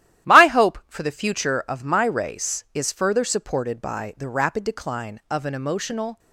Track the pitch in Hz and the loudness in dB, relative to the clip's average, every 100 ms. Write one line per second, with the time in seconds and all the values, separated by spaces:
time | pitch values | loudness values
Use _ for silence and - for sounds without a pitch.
0 | _ _ - 254 339 247 202 - _ - | _ _ 8 10 10 6 2 2 _ -8
1 | 151 - 208 196 143 131 - 131 139 180 | -8 -4 -6 -2 -2 -2 -4 -8 -2 0
2 | 233 135 87 58 - - _ 147 139 - | 2 0 -4 -6 -6 -8 _ -6 -6 -2
3 | 190 208 247 151 - 139 120 117 - 110 | 0 0 0 -4 -2 -4 -2 -6 -6 -8
4 | 107 - 135 127 143 220 202 - 151 120 | -8 -10 -6 0 0 0 -6 -8 -8 -8
5 | 113 107 _ 151 143 135 135 190 - 226 | -8 -14 _ -6 -4 -6 -4 -4 -6 -8
6 | 220 226 _ | -8 -12 _